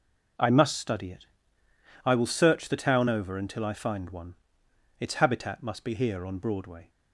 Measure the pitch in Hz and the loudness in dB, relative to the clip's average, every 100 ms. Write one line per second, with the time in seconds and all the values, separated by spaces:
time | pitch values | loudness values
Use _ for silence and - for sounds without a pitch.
0 | _ _ _ - 120 127 143 - - 107 | _ _ _ 0 4 6 6 0 -4 -6
1 | 92 90 - _ _ _ _ _ _ - | -6 -14 -20 _ _ _ _ _ _ -6
2 | 131 123 117 - 165 160 - 139 - 127 | 0 2 2 6 6 6 0 -2 2 2
3 | 123 110 95 95 98 113 107 107 120 101 | 2 0 -2 -6 -6 -4 -6 -4 -6 -6
4 | 90 90 87 - _ _ _ _ _ _ | -8 -12 -14 -18 _ _ _ _ _ _
5 | 120 - 151 120 110 - 117 - 127 104 | -8 0 2 2 -6 -8 -10 -8 -8 -2
6 | 123 92 92 95 113 98 90 85 85 _ | -2 -2 -6 -6 -6 -6 -8 -18 -20 _
7 | _ | _